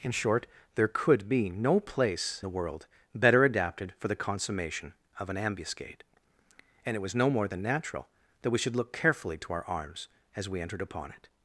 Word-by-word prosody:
In 125 - -3
short, 115 - +1 0.3
there 110 - +5
could 105 -1 +3
be 120 -7 +2
no 125 - +3
place 130 - -1
the 95 - -6
world 90 -2 -6 0.3
better 125 +2 +8
adapted 100 -6 +1
for 110 - -3
the 105 - -1
consummation 100 -4 -4 0.3
of 100 -1 -6
an 95 - -4
ambuscade, 100 -5 -5 0.8
and 115 - -2
it - - -3
was 95 +5 -5
no 125 +3 +5
more 110 -7 +1
than 95 -1 -7
natural 135 +9 -2 0.3
that 120 - 0
we 120 - +3
should 125 +1 -1
look 120 -1 -1
carefully 150 - +2
to 85 - -8
our 85 - -4
arms - - -6 0.3
as 100 -1 -5
we 95 -2 -4
entered 85 - -7
upon - - -8
it. - - -21
105 Hz, 195 wpm, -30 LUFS, 95-125 Hz, 0.8 s, better